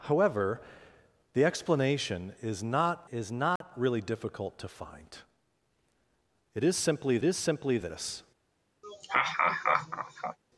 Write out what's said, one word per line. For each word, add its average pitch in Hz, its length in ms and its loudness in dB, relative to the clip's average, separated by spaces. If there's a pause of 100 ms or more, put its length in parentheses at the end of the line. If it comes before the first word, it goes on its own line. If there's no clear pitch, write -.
However, 120 580 2 (720)
the 135 120 6
explanation 135 960 0
is 107 220 -4
not 160 480 0
is 113 200 -6
not 147 440 -2
really 120 240 2
difficult 107 580 -6
to 95 100 -10
find. - 480 -16 (1400)
It 107 80 0
is 180 140 4
simply 139 460 2
is 180 140 2
simply 139 420 0
this. - 480 -6 (2250)